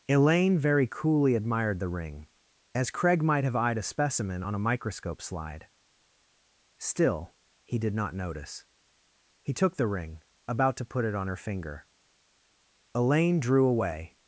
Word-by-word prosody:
Elaine 160 Hz, +7 st, +5 dB
very 145 Hz, -3 st, +4 dB
coolly 145 Hz, -1 st, +3 dB
admired 110 Hz, -3 st, -1 dB
the 95 Hz, -, -3 dB
ring, 80 Hz, -4 st, -8 dB, 0.5 s
as 125 Hz, 0 st, -1 dB
Craig 175 Hz, -2 st, +3 dB
might 150 Hz, -3 st, +3 dB
have 135 Hz, -2 st, -1 dB
eyed 120 Hz, 0 st, +1 dB
a 110 Hz, -, -4 dB
specimen 105 Hz, -8 st, -2 dB
on 100 Hz, +2 st, -4 dB
a -, -, -3 dB
microscope 110 Hz, -1 st, -3 dB
slide. 80 Hz, -1 st, -9 dB, 1.1 s
Still, -, -, 0 dB, 0.3 s
he 120 Hz, -, -3 dB
did 110 Hz, -2 st, -2 dB
not 105 Hz, -3 st, -3 dB
notice. 80 Hz, -6 st, -8 dB, 0.8 s
He 140 Hz, -, -3 dB
took 185 Hz, +7 st, +1 dB
the 125 Hz, -5 st, +1 dB
ring, 80 Hz, -6 st, -6 dB, 0.3 s
about 130 Hz, +2 st, +1 dB
to 125 Hz, -, -6 dB
put 120 Hz, 0 st, -2 dB
it 110 Hz, -2 st, -2 dB
on 95 Hz, -1 st, -3 dB
her 95 Hz, -, -4 dB
finger. 90 Hz, -8 st, -8 dB, 1.1 s
Elaine 155 Hz, +8 st, +4 dB
drew 130 Hz, 0 st, +4 dB
away. 85 Hz, -10 st, -2 dB
115 Hz, 150 wpm, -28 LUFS, 95-140 Hz, 1.1 s, Elaine